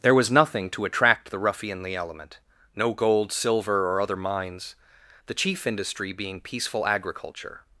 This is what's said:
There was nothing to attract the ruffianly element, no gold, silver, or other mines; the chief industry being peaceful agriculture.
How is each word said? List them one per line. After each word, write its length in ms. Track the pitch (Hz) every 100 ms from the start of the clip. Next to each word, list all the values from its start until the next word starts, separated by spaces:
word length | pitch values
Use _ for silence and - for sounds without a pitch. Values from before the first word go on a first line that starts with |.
There 140 | 123
was 160 | 131 113
nothing 400 | 135 156 110 92
to 140 | -
attract 440 | 98 - 120 113 -
the 80 | 98
ruffianly 580 | 104 98 107 92 92
element, 440 | 92 85 78 76 - _ _ _
no 180 | - 117
gold, 380 | 107 110 107 104
silver, 560 | - 120 113 104 101 92
or 140 | 95
other 140 | 101
mines; 600 | 95 95 98 92 92 - - _ _ _ - -
the 80 |
chief 320 | - 190 190 127
industry 440 | 104 95 - 95
being 300 | 98 98 92
peaceful 460 | - 123 - 110 104
agriculture. 760 | 104 92 - 78 - - - _ _